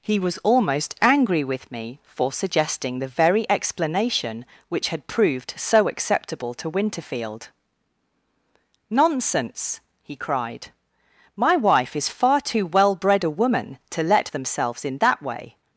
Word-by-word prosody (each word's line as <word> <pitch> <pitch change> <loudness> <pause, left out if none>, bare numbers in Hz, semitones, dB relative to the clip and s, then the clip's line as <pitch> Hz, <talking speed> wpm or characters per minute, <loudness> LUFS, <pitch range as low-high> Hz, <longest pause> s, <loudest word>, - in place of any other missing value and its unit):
He 215 -1 0
was 180 -3 -2
almost 205 - +2
angry 235 - +4
with 135 -1 -6
me 120 +3 -10
for 125 +1 -3
suggesting 155 -6 -2
the 135 -1 -7
very 175 - +3
explanation 165 - -1 0.2
which - - -2
had - - -6
proved 130 -1 0
so 220 -2 +4
acceptable 145 - -3
to 160 - -7
Winterfield. 135 - -5 1.4
"Nonsense!" 275 +2 0 0.2
he - - -13
cried. - - -5 0.7
"My 345 - +4
wife 195 - +3
is 145 -2 -1
far 275 +3 +3
too 220 -5 -1
well 195 +3 +4
bred 195 +2 +2
a 165 - +1
woman 230 - -1
to 165 - -3
let 200 +7 +3
themselves 130 -2 -4
in 135 0 -5
that - - +4
way. - - -10
170 Hz, 135 wpm, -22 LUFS, 135-215 Hz, 1.4 s, angry